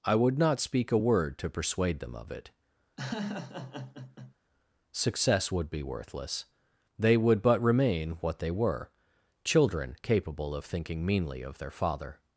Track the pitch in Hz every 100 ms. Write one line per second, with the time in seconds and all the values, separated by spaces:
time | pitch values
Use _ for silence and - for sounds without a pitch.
0 | - 110 123 135 160 131 - 131 120 113
1 | 113 107 73 71 85 85 - - 90 73
2 | 60 58 57 - - _ _ _ _ -
3 | 135 220 202 196 - 180 131 143 - 135
4 | 127 - - _ _ _ _ _ _ -
5 | 123 - - 98 - 90 76 78 67 58
6 | - 71 67 - - _ _ _ _ -
7 | 110 117 117 107 120 113 117 120 135 85
8 | 80 82 82 82 80 90 113 65 - _
9 | _ _ _ _ - 160 131 85 65 65
10 | - 107 - 73 73 71 - 87 80 82
11 | 87 101 80 65 65 - 69 - 87 76
12 | 69 - _